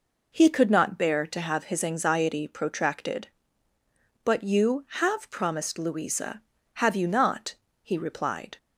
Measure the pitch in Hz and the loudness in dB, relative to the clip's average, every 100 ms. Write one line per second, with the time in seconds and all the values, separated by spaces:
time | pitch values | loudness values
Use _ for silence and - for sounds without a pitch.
0 | _ _ _ - 320 311 226 202 - 180 | _ _ _ 6 6 6 4 6 4 0
1 | 170 151 156 175 165 156 - 170 170 165 | 0 0 -2 -6 -4 -4 -2 -4 -2 -2
2 | 165 165 160 151 151 - 156 - 156 - | 0 2 0 -2 -8 -4 -6 0 -2 -2
3 | - - - _ _ _ _ _ _ _ | -8 -8 -10 _ _ _ _ _ _ _
4 | _ _ - 220 196 202 220 269 277 - | _ _ 0 0 2 2 4 0 -6 -2
5 | 349 427 - - 175 160 151 - 165 156 | 0 0 -8 -4 -4 -2 -6 -4 -4 -4
6 | - - - - _ _ _ - 233 190 | -6 -6 -6 -12 _ _ _ 0 0 2
7 | 175 220 240 - - - _ _ _ 175 | 0 2 2 0 -10 -16 _ _ _ -4
8 | 165 - 143 87 - - _ | -4 -4 -4 -4 -10 -20 _